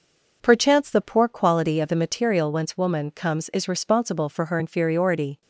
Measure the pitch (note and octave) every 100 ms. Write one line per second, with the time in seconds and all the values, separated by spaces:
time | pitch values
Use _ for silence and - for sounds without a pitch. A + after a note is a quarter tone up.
0 | _ _ _ _ - A#3 - C#4+ - G#3
1 | - A3+ A#3 - F3+ E3 D#3+ D#3 D3+ E3+
2 | E3 - A#3 F#3+ D3+ D#3 D#3+ - F3+ D#3+
3 | D3 - F3 D#3 - F#3+ F#3 F3+ - A3
4 | A#3 E3 D3 - D#3+ E3 D#3+ F3 E3 D#3+
5 | F#3 E3 C#3+ C#3+